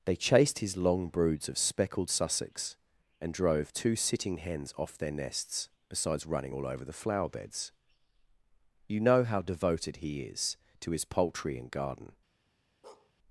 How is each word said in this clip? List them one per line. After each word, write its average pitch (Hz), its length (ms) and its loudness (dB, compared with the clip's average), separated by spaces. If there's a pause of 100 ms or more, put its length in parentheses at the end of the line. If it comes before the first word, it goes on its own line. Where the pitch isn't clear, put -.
"They 92 100 2
chased - 440 6
his 95 180 -4
long 90 320 2
broods 82 380 2
of 67 120 -4
speckled - 520 0
Sussex - 680 -2 (440)
and 82 140 -4
drove 78 380 4
two 113 240 0
sitting - 400 -2
hens 80 400 -6
off - 220 -6
their 76 120 -4
nests, - 600 -6 (180)
besides - 380 -2
running 67 280 -2
all 67 140 -4
over 65 180 -6
the - 160 -12
flower 98 300 0
beds. - 420 -10 (1160)
You 107 120 -2
know 123 240 8
how 110 160 0
devoted 85 580 0
he 73 240 -6
is 50 360 -6 (240)
to 85 100 -4
his 80 140 -2
poultry 80 520 0
and 62 120 -12
garden." 67 460 -6 (1160)